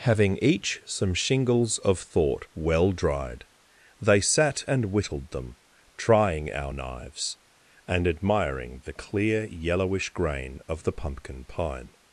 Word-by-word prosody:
Having 105 -5 +3
each - - +2
some 95 -3 -2
shingles 120 +2 +3
of 95 -3 +1
thought - - 0
well 80 +4 +3
dried, 70 -9 -3 0.5
they 105 -1 +6
sat 145 +8 +4
and 125 -8 0
whittled 80 -10 -2
them, 60 -1 -9 0.4
trying 100 -10 +3
our 70 -1 -5
knives, 65 -3 -6 0.5
and 90 0 +1
admiring 75 -9 -1
the - - -10
clear 110 +1 -1
yellowish 90 +1 -1
grain 70 -6 -4
of - - -6
the - - -1
pumpkin 65 -2 -11
pine. 65 0 -7
90 Hz, 130 wpm, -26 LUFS, 70-105 Hz, 0.5 s, they